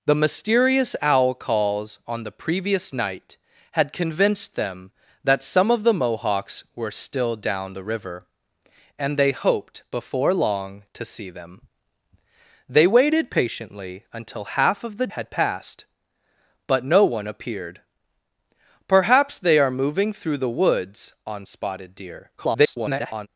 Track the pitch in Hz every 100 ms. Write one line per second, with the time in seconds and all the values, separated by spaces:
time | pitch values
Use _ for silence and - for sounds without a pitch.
0 | - 147 151 - - 233 262 262 254 -
1 | 147 135 127 127 - 110 104 104 110 -
2 | - 117 110 _ - 180 185 190 - 127
3 | 104 95 _ - _ _ _ 170 143 -
4 | 165 156 202 202 - - 101 92 95 _
5 | _ _ 135 135 - 185 214 233 220 196
6 | 123 110 113 98 - - - - 110 -
7 | - 135 120 110 104 98 95 95 95 110
8 | 95 87 _ _ _ _ _ _ _ -
9 | 143 143 139 135 202 113 - - _ 120
10 | - 131 147 190 117 98 98 101 _ -
11 | 117 - 95 87 85 95 - _ _ _
12 | _ _ _ _ _ _ - 131 175 233
13 | 294 320 - 170 120 - 101 101 95 92
14 | _ 113 113 117 101 - 143 202 233 208
15 | 247 - 113 - 143 95 - - - _
16 | _ _ _ _ _ _ - 131 131 175
17 | 196 113 104 107 - 104 87 92 _ _
18 | _ _ _ _ _ _ _ _ - 190
19 | 180 262 277 - 180 151 135 127 139 151
20 | 208 208 160 143 127 123 185 110 92 104
21 | - _ - 104 98 - 104 95 92 92
22 | 90 82 - - - 120 147 - 113 135
23 | 120 110 104